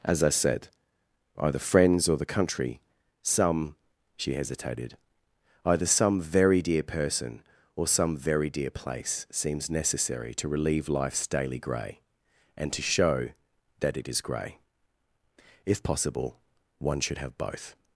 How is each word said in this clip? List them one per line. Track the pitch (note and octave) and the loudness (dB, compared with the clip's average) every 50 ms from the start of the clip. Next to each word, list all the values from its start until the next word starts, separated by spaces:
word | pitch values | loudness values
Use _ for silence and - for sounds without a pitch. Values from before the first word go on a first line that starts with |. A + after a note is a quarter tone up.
| - | 2
As | - F2+ D2+ D#2+ | 0 2 4 4
I | D2 | 4
said, | - - - C#2+ B1 - - - _ _ _ _ _ _ _ _ _ _ _ _ _ | 4 4 2 2 0 0 -6 -14 _ _ _ _ _ _ _ _ _ _ _ _ _
either | - - D2+ C#2 C2+ | -2 -2 0 0 -2
friends | - - - F#2+ F#2 F2+ F2+ F2+ E2 F2 | -2 6 6 8 8 8 6 4 4 2
or | D#2+ | 2
the | D2 E2+ | 0 0
country, | - - G#2+ F#2 E2 - - C2 B1 A#1 - _ _ _ _ _ _ _ _ | -4 0 -2 -2 -2 -2 -4 -4 -4 -6 -10 _ _ _ _ _ _ _ _
some" | _ - - - G2 E2+ E2 D#2+ D#2 D2+ D2+ _ _ _ _ _ _ _ _ | _ -2 2 2 2 2 2 0 -2 -6 -8 _ _ _ _ _ _ _ _
she | - - C2+ C2+ | -8 -6 -4 -4
hesitated | C#2+ C#2 C2 C2 - - B1+ A#1+ A#1+ B1 A#1+ - _ _ _ _ _ _ _ _ _ _ _ _ _ _ | -4 -4 -6 -8 -8 -8 -8 -8 -8 -10 -12 -14 _ _ _ _ _ _ _ _ _ _ _ _ _ _
"either | F2+ F2 E2 F2 | 2 2 2 4
some | E2+ - - A#2 G2+ G2+ F#2+ | 2 4 4 4 4 4 2
very | E2 D#2 E2 F#2+ F#2 F#2+ F#2+ F#2 | -2 2 4 6 6 6 6 4
dear | D#2+ F2 E2 D#2 D2+ | 4 2 0 0 0
person | - - D#2+ D2 C#2+ - - - A#1+ A1+ A1+ - _ _ _ _ _ _ | -2 -4 -2 -2 -2 -2 -4 -4 -6 -10 -12 -18 _ _ _ _ _ _
or | - E2+ | -4 0
some | D#2+ - - F2 E2 D#2+ | 2 2 2 2 0 0
very | C#2 C2+ D#2 D#2 D2+ D2+ D2+ | -2 -2 0 0 0 0 -2
dear | C#2+ D2 C#2 C2+ | -4 -4 -6 -6
place | _ - - C2+ B1+ B1 - - - - - _ | _ -8 -8 -8 -8 -6 -6 -6 -6 -6 -8 _
seems | - - - D#2 D2 D2+ - - | -6 -4 -2 -2 -4 -4 -4 -2
necessary | D#2+ D#2+ D#2 - - C#2 - - C2+ A#1+ A#1 A#1 A#1+ | -2 0 0 0 0 0 -2 -2 -2 -6 -8 -8 -6
to | - - | -6 -4
relieve | D2 D2 D2 D2+ D#2 D#2 D#2 C#2+ - | -2 0 2 2 2 2 0 0 -2
life's | C#2+ C2+ C2+ C2+ - - - | -2 0 0 -2 -2 -4 -4
daily | - - C#2+ C2+ C2 B1+ B1+ | -2 -2 -2 -2 -2 -6 -6
grey, | - C2+ B1 A#1 G#1 G1+ G1+ _ _ _ _ _ _ _ _ _ _ _ _ | -4 -4 -6 -4 -6 -10 -12 _ _ _ _ _ _ _ _ _ _ _ _
and | - D2+ D2 - | -6 -4 -4 -4
to | - | -4
show | - - - - F#2 E2 C#2+ B1+ B1 A#1+ - _ _ _ _ _ _ _ _ _ | -2 0 2 4 4 4 4 0 -4 -6 -10 _ _ _ _ _ _ _ _ _
that | - C#2+ C2 | -2 -2 -2
it | C2+ B1 | -4 -8
is | C2 A#1+ - | -4 -4 -4
grey. | - - B1+ A1 G1+ - - _ _ _ _ _ _ _ _ _ _ _ _ _ _ _ _ - _ - - _ _ | -4 -4 -6 -6 -6 -10 -12 _ _ _ _ _ _ _ _ _ _ _ _ _ _ _ _ -20 _ -20 -20 _ _
If | F#2+ G#2 - _ | -2 -2 0 _
possible, | - D2+ - - C#2+ A#1 B1 B1+ B1+ - _ _ _ _ _ _ _ _ _ | -2 -2 0 0 -2 -2 -4 -6 -6 -8 _ _ _ _ _ _ _ _ _
one | C#2 D2 C#2+ C#2 | -2 -2 0 0
should | - - C#2 C2+ | -2 -4 -4 -6
have | C#2 B1+ B1 | -8 -10 -8
both." | - - G1+ - - - - - _ _ _ _ | -6 -8 -6 -6 -10 -14 -16 -18 _ _ _ _